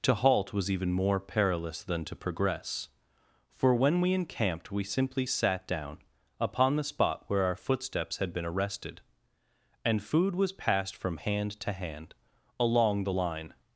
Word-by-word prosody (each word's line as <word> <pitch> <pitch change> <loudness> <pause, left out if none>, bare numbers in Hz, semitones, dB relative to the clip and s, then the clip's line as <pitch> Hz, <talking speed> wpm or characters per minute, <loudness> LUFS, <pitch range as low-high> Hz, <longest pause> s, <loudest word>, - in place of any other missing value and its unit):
To 130 - +5
halt 125 -4 +4
was 100 -1 -1
even 95 -1 0
more 95 +2 +2
perilous 95 -5 -1
than 85 -2 -3
to - - -8
progress, - - -2 0.6
for 125 - +4
when 140 +8 +4
we 180 +1 +3
encamped 105 - -2
we 100 0 -1
simply 130 +5 -1
sat 95 -7 +1
down 75 -4 -4 0.4
upon 130 +3 +3
the 150 - -1
spot 145 0 0
where 100 -1 +2
our 90 -1 +1
footsteps 130 +3 -2
had 95 -3 -3
been 85 -1 -3
arrested, 95 +4 -3 0.8
and 110 -2 +3
food 170 - +2
was 190 0 +1
passed 95 - 0
from 90 -3 -4
hand 105 +4 -2
to 105 - -2
hand 80 -5 -8 0.4
along 115 -4 +4
the 95 -1 -1
line. 85 -4 -3
100 Hz, 160 wpm, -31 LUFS, 90-130 Hz, 0.8 s, To